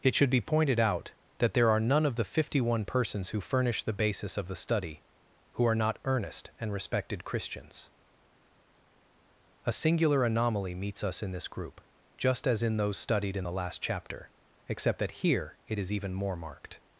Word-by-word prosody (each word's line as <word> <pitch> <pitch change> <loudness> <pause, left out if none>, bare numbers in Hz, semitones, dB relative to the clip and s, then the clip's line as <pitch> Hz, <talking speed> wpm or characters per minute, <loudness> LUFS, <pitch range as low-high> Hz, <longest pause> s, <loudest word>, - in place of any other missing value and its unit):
It 130 -2 +3
should 140 -3 +5
be 130 -2 +4
pointed 145 0 +2
out 110 -2 +1 0.2
that - - +1
there 120 -2 +5
are 110 0 +4
none 140 +7 +3
of 135 - -2
the 115 -2 -1
fifty 140 +4 0
one 115 -2 0
persons 105 -6 0
who 105 - -3
furnish 125 +1 0
the 110 -3 -4
basis 105 -2 +2
of 100 -3 -3
the 95 - -6
study 90 -5 0 0.5
who 120 - +1
are 115 -1 +3
not 110 0 0
earnest 130 -5 -1
and 110 -2 -5
respected 100 -1 -3
Christians. - - -4 1.8
A - - +3
singular 160 -4 +4
anomaly 115 -5 0
meets 100 +3 -3
us 95 0 +2
in 95 -3 -4
this 90 -1 -1
group, - - -10 0.3
just 130 0 +1
as 115 -2 +3
in 110 -1 0
those 105 -1 0
studied 100 -3 +1
in 95 - -3
the 90 -1 -5
last 90 -1 -3
chapter, - - -5 0.4
except - - +1
that - - -5
here - - 0
it 110 - -4
is 100 +1 -2
even 100 -2 -3
more 95 -1 -3
marked. 80 -4 -12
110 Hz, 185 wpm, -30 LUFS, 100-125 Hz, 1.8 s, should